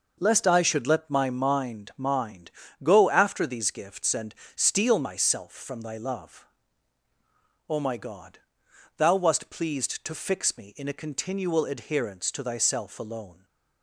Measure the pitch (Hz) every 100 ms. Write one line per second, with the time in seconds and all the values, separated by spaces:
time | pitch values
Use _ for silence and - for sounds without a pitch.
0 | _ _ 190 220 185 180 170 151 123 156
1 | _ 139 135 127 135 139 131 110 101 -
2 | 135 139 110 92 87 - - _ 139 208
3 | 190 156 202 - 151 120 104 - 98 -
4 | - 120 110 - - - - 190 233 202
5 | 120 92 - 117 90 - - 120 113 110
6 | 120 117 82 - _ _ _ _ _ _
7 | _ _ _ _ _ _ - 151 139 123
8 | 117 98 92 - _ _ _ - - _
9 | 156 190 175 143 - - 165 143 - -
10 | - 160 - 190 - - 101 - 143 139
11 | 156 139 - 196 185 160 147 131 - 147
12 | 113 92 - - 123 117 - 127 101 -
13 | 110 113 98 90 95 _ _ _